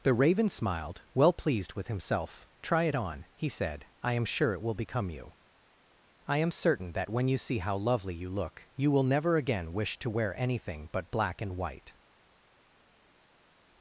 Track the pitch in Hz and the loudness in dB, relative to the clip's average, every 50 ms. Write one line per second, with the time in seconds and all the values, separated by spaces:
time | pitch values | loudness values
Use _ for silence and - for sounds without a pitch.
0 | - 143 123 110 135 160 185 185 226 202 - - 123 101 87 82 82 76 90 - | 4 4 4 6 6 4 6 4 2 0 0 0 0 0 -2 -2 -4 -8 -10 -12
1 | - - - 127 139 175 175 - - 160 131 104 90 - - 104 92 - 113 92 | -16 -4 4 6 6 6 6 4 0 0 2 2 -2 -2 -6 -8 -4 -4 -4 -4
2 | - - 120 92 80 - - - - - - _ - - 175 160 170 160 135 131 | 0 0 0 0 0 -4 -10 -20 -20 -20 -20 _ -2 0 2 2 2 2 0 0
3 | 107 87 78 73 82 - _ - 156 147 - - 95 80 76 73 - - _ _ | -2 -2 -4 -8 -12 -16 _ -4 -4 -2 0 -2 -2 -2 -4 -8 -12 -18 _ _
4 | - 123 120 120 117 - - - 160 120 98 78 104 113 110 95 113 - - 127 | -2 0 0 0 0 0 2 2 2 0 0 0 -2 -4 -2 -2 -6 -4 -2 -2
5 | 104 90 80 67 58 - - _ _ _ _ _ _ _ _ _ _ _ _ _ | -2 -2 -6 -8 -12 -16 -18 _ _ _ _ _ _ _ _ _ _ _ _ _
6 | _ _ _ _ - - 139 151 160 170 - - - 175 139 107 92 87 82 98 | _ _ _ _ -4 -2 0 2 2 0 0 2 2 2 2 2 -2 -6 -4 -4
7 | 92 95 107 120 127 131 135 127 - - 135 107 85 104 98 101 101 117 127 113 | -2 0 0 2 2 2 2 0 0 -2 -2 -2 0 -2 -2 0 0 0 0 0
8 | 92 95 87 82 90 92 95 101 87 78 - - - - _ - 135 147 143 135 | 0 -6 -6 -6 -6 -4 -2 -2 -4 -4 -6 -14 -20 -14 _ 0 2 4 4 4
9 | 135 127 135 147 147 175 165 160 131 131 117 95 85 80 85 104 107 - - - | 4 4 2 2 2 2 2 2 2 0 -2 -2 -2 -4 -2 -2 -2 -2 -4 -4
10 | - 120 101 117 110 98 87 - 127 127 127 113 - - 80 76 76 - - 95 | -4 -2 0 0 0 0 -2 -2 -2 -2 -2 -2 -4 -8 -8 -8 -10 -6 -6 -6
11 | 87 - - 110 107 92 85 - 110 98 90 90 90 80 67 - _ - - - | -4 -2 0 0 0 0 -2 -4 -6 -6 -4 -4 -4 -4 -6 -10 _ -20 -20 -20
12 | _ _ _ _ _ _ _ _ _ _ _ _ _ _ _ _ _ _ _ _ | _ _ _ _ _ _ _ _ _ _ _ _ _ _ _ _ _ _ _ _
13 | _ _ _ _ _ _ _ _ _ _ _ _ _ _ _ _ | _ _ _ _ _ _ _ _ _ _ _ _ _ _ _ _